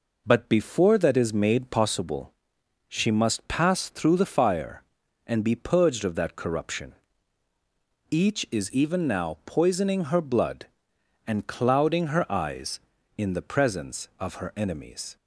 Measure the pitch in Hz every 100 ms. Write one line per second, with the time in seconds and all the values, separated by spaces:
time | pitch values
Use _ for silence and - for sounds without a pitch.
0 | _ _ 104 120 - 110 - - 185 220
1 | 165 127 117 107 104 120 127 117 107 -
2 | 85 71 64 _ _ _ _ _ _ -
3 | 117 107 113 - - - 180 185 - -
4 | 151 180 190 - 117 87 62 57 _ _
5 | _ _ - 113 110 117 - 175 175 117
6 | 95 85 82 - 90 80 - - 67 -
7 | _ _ _ _ _ _ _ _ _ _
8 | _ 156 202 208 - 110 95 131 151 180
9 | 156 95 85 76 - - 175 180 196 190
10 | 143 175 147 120 80 65 - _ _ _
11 | _ _ - 104 - - 123 135 156 170
12 | 165 160 - 95 78 65 67 - _ _
13 | _ - 101 87 - - 135 92 67 -
14 | - _ 92 - 92 - 104 76 58 60
15 | - -